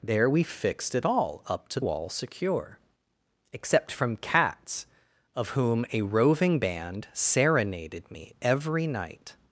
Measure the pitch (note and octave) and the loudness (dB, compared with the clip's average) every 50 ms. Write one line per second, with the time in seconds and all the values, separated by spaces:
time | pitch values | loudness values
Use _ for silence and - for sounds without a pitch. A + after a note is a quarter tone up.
0 | - G#2+ A2 G#2+ A#2 C3 C#3+ F#3 F3 - - - - G2+ - - - - - B2 | -2 0 2 4 4 4 4 2 0 0 -4 -2 -2 -2 -2 -2 -6 -2 -2 0
1 | A#2 F3+ B3 B3+ C#3 D#2 D2+ - _ - F#2+ - _ _ - - C#3 F#2+ D2+ D2+ | 0 0 0 0 -2 -4 -6 -10 _ -4 -4 -4 _ _ -6 -4 -2 -2 -2 -4
2 | D#2+ F#2 - - B2+ - - - F3 F#3+ F3+ - D2+ - - _ _ _ _ _ | -6 -6 -6 -8 -8 -8 -8 -4 -2 -2 -2 -2 -4 -8 -16 _ _ _ _ _
3 | _ _ _ _ _ _ _ _ _ _ - A2 - - - - - - - - | _ _ _ _ _ _ _ _ _ _ -16 -10 0 2 2 2 2 0 -4 -2
4 | C3 A#2+ A2 - - - - E3 D#3 F#2 - _ _ - - - - _ _ _ | -2 -2 -2 -4 -4 2 2 4 4 2 -2 _ _ -12 -10 -10 -12 _ _ _
5 | _ _ _ _ _ _ _ B2+ A2+ - - C#3 B2+ A#2 A#2 A2+ A#2+ - - A2+ | _ _ _ _ _ _ _ -6 -4 -2 0 2 2 2 2 2 0 -2 -2 -2
6 | G#2 G2 G#2 A2 A#2 D3 D#3 D3+ F#3 F3+ E3+ C#3 G#2+ F#2 F2 E2 E2 F2 F#2 G2+ | -2 2 4 6 6 6 6 4 4 2 2 2 0 -2 -2 -4 -8 -8 -8 -10
7 | - - _ - - - - C3 C3+ D#3 E3 C3 G#2+ G2+ F#2+ E2+ E2 D#2 - E2+ | -10 -10 _ -2 0 2 4 4 4 4 4 2 2 0 -4 -6 -8 -10 -12 -12
8 | - _ F2+ D#2 D#2+ - - _ - B2 C3 C#3 D3 D#3 D#3 D#3+ E3 D#3+ C3+ G#2 | -14 _ -16 -16 -16 -18 -14 _ 2 2 2 2 0 -2 -2 -2 -2 -2 -2 -4
9 | F2 - - - _ - - _ _ _ | -6 -8 -10 -18 _ -20 -20 _ _ _